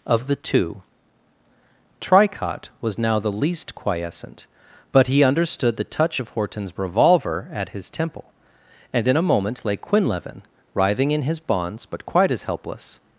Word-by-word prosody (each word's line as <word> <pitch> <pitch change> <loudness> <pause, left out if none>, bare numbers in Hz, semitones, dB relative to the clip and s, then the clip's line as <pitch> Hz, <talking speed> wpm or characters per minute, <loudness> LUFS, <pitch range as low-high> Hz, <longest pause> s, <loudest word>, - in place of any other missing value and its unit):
Of 115 +2 +1
the 140 - +1
two - - -1 1.2
Tricot 200 +2 +3
was 115 -3 -3
now 110 -1 +2
the 105 0 -2
least 155 - -2
quiescent, 85 -4 -5 0.4
but 135 -1 +6
he 140 +3 +5
understood 135 -4 +2
the 105 - -1
touch 155 +3 0
of 120 - -7
Horton's 105 -3 -5
revolver 100 - +3
at - - -5
his 95 -3 -7
temple, 160 -1 -6 0.6
and - - +1
in 130 +2 +4
a 160 - +3
moment 115 - 0
lay 100 -1 0
Quinlevin, 195 - -1 0.3
writhing 105 +10 +2
in 150 -2 0
his 160 +3 -2
bonds 105 - -3
but - - -10
quite - - +3
as - - -2
helpless. - - -7
120 Hz, 155 wpm, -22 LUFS, 105-155 Hz, 1.2 s, but